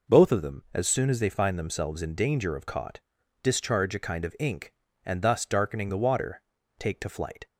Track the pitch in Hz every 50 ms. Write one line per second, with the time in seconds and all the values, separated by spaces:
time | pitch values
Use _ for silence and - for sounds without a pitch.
0 | _ - 123 147 185 - 127 95 73 69 69 - - - - 90 90 - - 131
1 | 131 139 131 117 110 95 - - 101 98 92 87 80 80 - - 80 76 78 80
2 | 82 80 80 82 104 139 151 135 101 87 76 69 - - - 69 - 50 - -
3 | _ _ _ _ _ _ _ _ - 131 120 - - - 120 101 95 95 104 101
4 | - - 87 82 82 82 - - 151 143 98 71 - - _ _ _ _ _ _
5 | _ - 92 92 90 113 120 - - _ 113 101 104 - - 110 101 98 98 98
6 | 117 127 131 - - - - - _ _ _ _ _ _ _ _ - 110 95 _
7 | - 98 - - 82 - - - - _ _